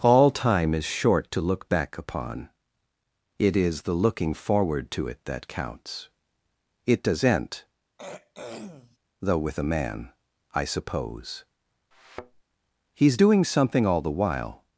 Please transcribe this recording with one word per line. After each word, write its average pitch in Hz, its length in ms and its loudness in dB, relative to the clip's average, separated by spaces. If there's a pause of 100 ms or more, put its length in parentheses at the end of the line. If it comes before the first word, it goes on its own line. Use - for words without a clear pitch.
"All 127 280 8
time 90 420 2
is 80 100 -2
short 92 460 0
to - 120 -4
look 90 280 -4
back 80 280 -2
upon. 60 520 -10 (880)
It 98 180 2
is 87 280 0
the 90 100 -2
looking 87 400 0
forward 80 580 -2
to 73 160 -4
it 62 180 -10
that 64 220 -8
counts. - 640 -12 (800)
It 120 160 2
does 85 200 0
end, 95 420 0 (1600)
though, 92 180 0
with 76 200 -4
a 76 40 -2
man, 62 500 -4 (420)
I 73 100 -2
suppose. 62 800 -8 (1500)
He's 139 240 4
doing 196 280 6
something 131 440 2
all 85 140 2
the 76 100 -2
while." 73 520 -4 (140)